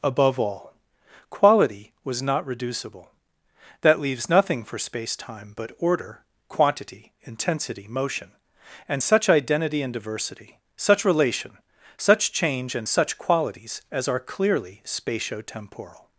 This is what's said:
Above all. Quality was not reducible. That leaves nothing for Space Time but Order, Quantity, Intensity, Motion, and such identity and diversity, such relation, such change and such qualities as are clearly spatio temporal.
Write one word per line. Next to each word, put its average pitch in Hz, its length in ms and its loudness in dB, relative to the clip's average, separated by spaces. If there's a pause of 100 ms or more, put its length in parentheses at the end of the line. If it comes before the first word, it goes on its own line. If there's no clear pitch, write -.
Above 135 360 2
all. 101 340 -4 (540)
Quality 151 640 4 (140)
was 123 160 -4
not 139 240 0
reducible. 120 680 -8 (680)
That 156 180 6
leaves 135 300 -4
nothing 165 340 4
for - 140 -10
Space 113 360 -8
Time 107 420 -14
but 110 220 -8
Order, - 420 -2 (280)
Quantity, - 640 0 (120)
Intensity, 117 640 -4
Motion, 135 420 -6 (580)
and 135 160 -4
such 214 260 4
identity 151 540 2
and 131 100 -4
diversity, 107 680 -10 (160)
such - 300 2
relation, 151 480 0 (440)
such - 340 4
change 131 440 -2
and 110 120 -6
such - 340 -2
qualities 113 640 -2 (100)
as 131 160 -2
are 127 120 -2
clearly 139 640 -4
spatio - 600 -6
temporal. - 640 -14 (100)